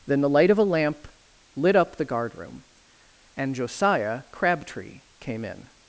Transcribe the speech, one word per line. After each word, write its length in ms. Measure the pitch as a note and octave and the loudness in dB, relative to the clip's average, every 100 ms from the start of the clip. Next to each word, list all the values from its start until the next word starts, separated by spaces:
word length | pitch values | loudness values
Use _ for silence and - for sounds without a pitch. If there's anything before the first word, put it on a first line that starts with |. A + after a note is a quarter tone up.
Then 160 | - C#3 | 0 0
the 80 | C#3+ | 4
light 220 | C#3+ F3+ | 6 6
of 60 | G#3 | 4
a 60 | |
lamp 440 | G3+ D#3+ D3+ D#3 - - _ _ _ | 2 2 0 -4 -14 -20 _ _ _
lit 200 | - E3+ | 0 4
up 200 | G3 E3 | 4 2
the 100 | - | -2
guardroom, 580 | C#3 A#2+ A#2 E2+ F2 - - _ _ _ _ _ _ | -4 -2 -4 -8 -16 -16 -20 _ _ _ _ _ _
and 200 | - C3+ | -6 -6
Josiah 680 | C3 B2 - G3 E3+ G#2 A#2+ - | -4 -6 0 0 2 -2 -6 -10
Crabtree 720 | - F3+ E3 - A#2+ - - _ _ | -2 0 0 -6 -14 -14 -18 _ _
came 240 | - A2+ | -10 -8
in. 260 | G#2+ G1+ - _ | -8 -12 -18 _